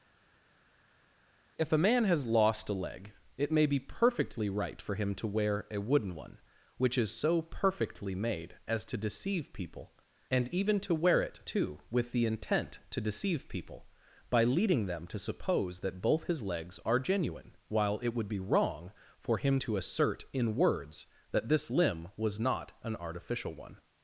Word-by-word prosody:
If 160 - -1
a 155 - +6
man 225 +8 +5
has 170 - +2
lost 110 -1 +3
a 105 - 0
leg, 95 +2 -7 0.2
it 145 +2 0
may 155 -1 +5
be 140 -1 +1
perfectly 135 - +1
right 100 +1 -4
for 100 - -4
him 100 -1 -1
to 110 - -2
wear 105 0 0
a 105 - -4
wooden 105 -3 +1
one 80 - -13 0.4
which 125 0 +2
is 115 -1 +4
so 165 +5 +4
perfectly 165 - -2
made 95 -4 -4
as 110 -3 0
to - - -2
deceive 155 - -1
people 90 -5 -10 0.4
and 125 -1 +1
even 200 +3 +2
to 195 -3 0
wear 175 +3 +4
it, - - -6
too, 75 - -2
with 120 +1 0
the 120 -1 +2
intent 110 -1 -1
to - - -2
deceive 130 - 0
people - - -10 0.4
by 120 -2 +4
leading 135 - +3
them 85 -2 -5
to - - -5
suppose 90 0 -1
that 95 -1 -5
both 160 - +2
his 165 -7 -1
legs 85 -3 -5
are 115 +3 +3
genuine 185 +5 -2
while 105 -1 +1
it 120 -1 -2
would 110 -4 -2
be 105 - -3
wrong; 90 -2 0 0.3
for 120 -4 0
him 135 -1 +2
to 110 -6 -1
assert 95 - +3
in 120 -5 0
words 75 - +1 0.2
that 115 - 0
this 155 0 +4
limb 95 - +2
was 110 -1 0
not 130 +3 -2
an 110 -2 -3
artificial 85 0 -6
one. - - -15
115 Hz, 175 wpm, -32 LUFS, 100-150 Hz, 0.4 s, a